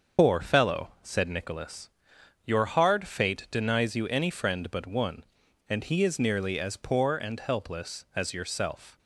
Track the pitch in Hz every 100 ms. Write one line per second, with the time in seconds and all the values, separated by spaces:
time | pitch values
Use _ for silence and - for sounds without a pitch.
0 | _ - 151 87 - 143 110 80 80 _
1 | - - 87 87 - 80 82 - - _
2 | _ - - _ - 110 107 - 175 202
3 | 190 - 98 95 - 113 110 117 117 117
4 | 110 131 175 - 104 90 82 92 90 113
5 | 107 82 - _ _ _ _ 107 - 165
6 | 190 156 117 101 95 90 95 - - 127
7 | 135 156 107 113 - 120 - 85 85 -
8 | - - 92 90 85 - 92 - - _